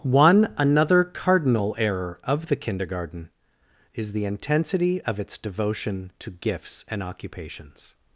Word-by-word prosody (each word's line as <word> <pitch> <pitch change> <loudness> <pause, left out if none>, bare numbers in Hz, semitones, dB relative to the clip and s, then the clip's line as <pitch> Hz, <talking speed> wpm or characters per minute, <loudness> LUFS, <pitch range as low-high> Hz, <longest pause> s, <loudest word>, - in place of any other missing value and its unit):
One 160 +11 +7
"Another 150 +5 +5
cardinal 140 - +1
error 95 -6 -2
of 145 +5 -2
the 145 - +2
Kindergarten 90 - -6 0.6
is 105 -2 -6
the 105 -1 -2
intensity 160 - 0
of 110 -3 -3
its 100 - -5
devotion 105 -2 -4
to - - -10
gifts 90 - -5
and 105 -3 -5
occupations. 80 -4 -12
110 Hz, 125 wpm, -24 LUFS, 95-150 Hz, 0.6 s, One